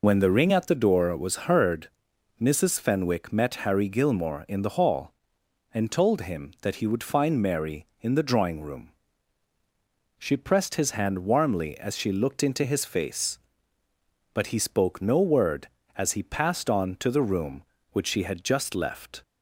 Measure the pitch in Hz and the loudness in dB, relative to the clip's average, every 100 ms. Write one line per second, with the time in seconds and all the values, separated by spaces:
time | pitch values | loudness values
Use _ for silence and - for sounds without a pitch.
0 | 104 101 95 101 175 190 - 151 107 90 | 4 4 4 4 4 2 0 2 4 4
1 | 87 82 90 - - 175 95 82 - _ | 2 -2 -6 -6 2 4 4 0 -8 _
2 | _ _ _ _ 120 147 185 - - 98 | _ _ _ _ 0 2 0 0 0 0
3 | 87 85 - 104 123 - 104 98 101 107 | 0 -2 -2 -2 -2 -2 0 0 0 0
4 | 147 101 80 73 - 98 101 - 175 71 | 0 0 -2 -6 -6 -4 -2 0 0 0
5 | - _ _ _ _ _ _ 110 110 - | -6 _ _ _ _ _ _ -4 -2 2
6 | 196 208 90 80 71 - 101 - 107 117 | 2 2 -4 -8 -10 -6 -6 -2 -2 -2
7 | - 147 151 143 98 82 78 76 - _ | 0 0 2 2 0 0 -4 -8 -16 _
8 | 113 139 147 120 90 76 76 65 - _ | 0 0 2 2 2 -2 -10 -12 -16 _
9 | _ _ _ _ _ _ _ _ _ _ | _ _ _ _ _ _ _ _ _ _
10 | _ _ - 135 - 196 - - 143 113 | _ _ -4 -4 2 2 2 -2 -2 0
11 | 98 95 92 131 156 92 78 - 104 - | -2 -2 2 2 2 0 -4 -6 -10 -4
12 | 107 98 127 - 143 127 135 143 - 90 | -2 0 -2 0 -4 -2 -2 -2 -2 -4
13 | 71 - - - _ _ _ _ _ _ | -4 -4 -6 -8 _ _ _ _ _ _
14 | _ _ _ - 104 110 - - 92 - | _ _ _ -6 -4 -4 -2 2 0 0
15 | 98 147 190 143 90 73 - _ _ - | 0 2 4 4 2 0 -10 _ _ -6
16 | 98 104 - - 160 175 - 101 92 95 | -4 -4 -6 -2 -2 -2 0 2 0 -2
17 | 127 139 120 92 73 71 _ _ _ 104 | 0 0 2 0 -2 -10 _ _ _ -4
18 | - 107 87 95 - 135 - 95 76 - | -2 -4 -2 -6 0 0 0 -4 -4 -6
19 | - - _ _ | -16 -20 _ _